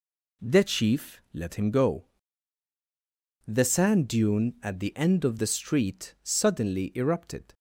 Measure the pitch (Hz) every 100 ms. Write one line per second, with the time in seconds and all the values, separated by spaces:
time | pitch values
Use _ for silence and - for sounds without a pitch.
0 | _ _ _ _ 117 180 196 - 107 131
1 | - - _ - 85 - 107 131 127 69
2 | _ _ _ _ _ _ _ _ _ _
3 | _ _ _ _ - 110 123 - 190 214
4 | 127 117 107 104 117 - 104 92 101 -
5 | 165 190 143 113 110 - - 151 98 -
6 | - _ - - 214 180 104 95 95 120
7 | 131 170 - 62 - _